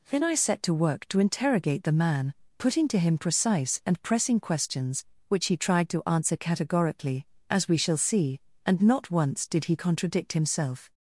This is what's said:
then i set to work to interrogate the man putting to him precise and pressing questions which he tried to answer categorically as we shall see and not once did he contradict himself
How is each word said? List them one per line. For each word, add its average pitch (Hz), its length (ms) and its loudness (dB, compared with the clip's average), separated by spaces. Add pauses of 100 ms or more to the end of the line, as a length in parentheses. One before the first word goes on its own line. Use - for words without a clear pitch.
then 285 140 0
i 330 120 0
set 208 280 -2
to 175 100 0
work 160 360 -2
to 190 100 0
interrogate 202 640 0
the 156 80 0
man 151 420 0 (240)
putting 294 320 0
to 208 100 2
him 165 180 2
precise 165 680 -2
and 180 160 0
pressing 233 380 0
questions 135 680 -4 (240)
which 190 180 0
he 185 80 4
tried 175 340 2
to 165 160 -2
answer 165 300 0
categorically 156 920 -2 (240)
as 190 200 0
we 170 80 4
shall 160 180 0
see 143 440 0 (260)
and 185 160 2
not 233 280 4
once 160 380 0
did 156 180 -2
he 165 100 2
contradict 175 580 -2
himself 147 580 -4 (160)